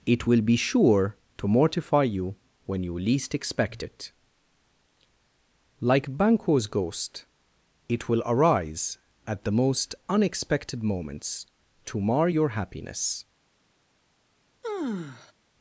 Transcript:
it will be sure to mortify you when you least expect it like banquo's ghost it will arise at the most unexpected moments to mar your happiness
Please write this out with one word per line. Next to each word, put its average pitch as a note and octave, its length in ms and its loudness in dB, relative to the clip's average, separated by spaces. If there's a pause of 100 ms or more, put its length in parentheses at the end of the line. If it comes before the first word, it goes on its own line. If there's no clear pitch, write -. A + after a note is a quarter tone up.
it A#2+ 220 2
will A#2+ 140 6
be A2+ 160 4
sure G#2+ 600 4 (200)
to G2+ 100 -4
mortify D3 560 4
you G2 320 -2 (300)
when F#2+ 180 -2
you F2 140 -4
least A#2+ 380 0
expect - 480 -4
it - 300 -14 (1700)
like C3+ 360 0
banquo's F3 520 2
ghost - 580 -4 (640)
it A#2+ 200 -4
will A2+ 180 2
arise A#2 760 0 (260)
at A2 180 -6
the G#2+ 80 0
most C3 440 0 (120)
unexpected D3+ 760 -2
moments D#2+ 640 -6 (380)
to A2 140 -6
mar C3 300 2
your D#3 220 0
happiness - 760 -6 (2250)